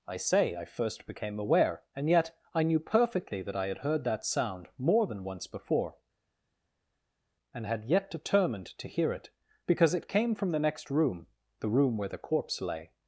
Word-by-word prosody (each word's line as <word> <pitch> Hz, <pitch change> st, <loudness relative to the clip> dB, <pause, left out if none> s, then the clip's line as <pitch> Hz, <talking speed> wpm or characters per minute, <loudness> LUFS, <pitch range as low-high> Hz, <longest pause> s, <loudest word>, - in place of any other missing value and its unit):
I -, -, -6 dB
say -, -, +3 dB
I -, -, -7 dB
first -, -, -4 dB
became 105 Hz, 0 st, -6 dB
aware, 105 Hz, -, +3 dB
and 140 Hz, +3 st, -1 dB
yet 165 Hz, -1 st, +4 dB, 0.2 s
I 165 Hz, -2 st, +3 dB
knew 160 Hz, 0 st, +3 dB
perfectly 185 Hz, -, +1 dB
that 100 Hz, -, -7 dB
I 95 Hz, -1 st, -1 dB
had 95 Hz, -, -4 dB
heard 150 Hz, +2 st, -1 dB
that 110 Hz, -, -2 dB
sound 95 Hz, -6 st, -1 dB
more 200 Hz, -, +4 dB
than 100 Hz, -, -7 dB
once 95 Hz, -2 st, -7 dB
before, -, -, -2 dB, 1.6 s
and 115 Hz, -, -7 dB
had 110 Hz, 0 st, -3 dB
yet 190 Hz, -, +2 dB
determined 165 Hz, -, +1 dB
to -, -, -7 dB
hear -, -, 0 dB
it, -, -, -10 dB, 0.4 s
because 170 Hz, -1 st, +5 dB
it 180 Hz, -, -2 dB
came 220 Hz, +3 st, +2 dB
from 200 Hz, -3 st, -1 dB
the 155 Hz, -, +1 dB
next 155 Hz, 0 st, -1 dB
room 135 Hz, -, +1 dB, 0.3 s
the 110 Hz, -, -2 dB
room 125 Hz, 0 st, +3 dB
where 100 Hz, -2 st, -3 dB
the -, -, -7 dB
corpse -, -, -2 dB
lay. 80 Hz, 0 st, -5 dB
145 Hz, 190 wpm, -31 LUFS, 105-170 Hz, 1.6 s, because